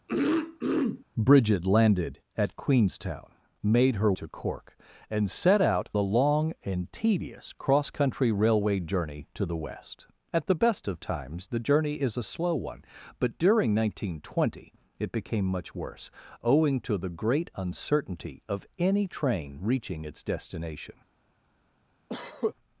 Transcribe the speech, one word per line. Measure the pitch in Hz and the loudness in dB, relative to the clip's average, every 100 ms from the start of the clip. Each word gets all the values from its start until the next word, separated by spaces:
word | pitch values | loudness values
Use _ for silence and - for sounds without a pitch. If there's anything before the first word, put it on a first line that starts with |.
| - 117 139 160 - - 78 139 254 - - - | -4 0 2 0 -2 -6 -2 0 0 -4 -6 0
Bridget | 110 139 107 98 92 | 6 6 6 2 4
landed | 104 113 90 76 71 _ - | 4 6 4 0 -6 _ -2
at | 101 - | -2 -2
Queenstown, | - 131 98 - 92 73 - _ _ _ | 2 4 2 0 -8 -8 -12 _ _ _
made | 104 117 131 107 | 2 4 4 4
her | 107 | 2
to | 95 76 | 0 -4
Cork, | - 80 69 - _ - - - | -6 -6 -6 -12 _ -20 -20 -4
and | 110 101 | 0 0
set | - 175 202 | 2 2 4
out | 143 90 - | 4 2 0
the | 104 | -2
long | 101 110 143 147 156 - | 2 2 2 2 0 -4
and | 101 90 87 | -4 -4 -4
tedious | - 226 180 90 104 - | -2 0 0 -2 -12 -18
cross | - - 139 143 | -8 0 2 0
country | - 139 - 123 | -2 -2 2 0
railway | 101 110 110 104 101 | 2 2 2 2 -2
journey | 82 95 78 73 78 | 0 -2 -2 -6 -12
to | - 92 | -4 -2
the | 82 | -2
west. | 73 - - - - _ _ | -6 -10 -16 -20 -20 _ _
At | 170 - | -4 0
the | 165 | 2
best | 233 208 - | 2 2 -6
of | 87 | -6
times | - 78 65 85 - | -4 -6 -6 -10 -4
the | 117 | -4
journey | 117 147 151 147 | 2 2 2 -2
is | 131 120 | -2 -2
a | |
slow | 113 - 175 | -8 -4 -2
one, | 151 78 - - - - - | -2 -4 -10 -18 -20 -20 -4
but | 123 - | -4 2
during | 175 226 135 | 2 4 2
nineteen | 104 110 - 101 80 | 2 0 -2 -6 -6
twenty | - - 139 - - _ _ _ | -4 0 0 -2 -20 _ _ _
it | 107 | -4
became | 113 - 110 95 | -4 -2 -2 0
much | 92 - | -2 -6
worse | 90 73 - - - - - | -8 -8 -10 -20 -20 -20 -4
owing | 117 147 151 131 | 2 4 4 0
to | - 101 | -2 -2
the | 90 | -2
great | 85 110 147 - - | -2 0 0 -2 -6
uncertainty | 90 80 - 147 - 87 - 67 - | -6 -6 0 0 0 -8 -8 -12 -6
of | 101 - - | -6 -6 -2
any | 175 202 196 | 0 0 -2
train | - 139 98 71 69 | -2 0 0 -4 -4
reaching | 101 127 - 80 | -2 -2 -2 -6
its | 78 - | -6 -8
destination. | - 87 - 85 82 78 - - _ _ _ _ _ _ _ _ _ _ _ - - - 226 - _ _ | -4 -4 -6 -6 -6 -8 -14 -18 _ _ _ _ _ _ _ _ _ _ _ -12 -12 -6 -6 -6 _ _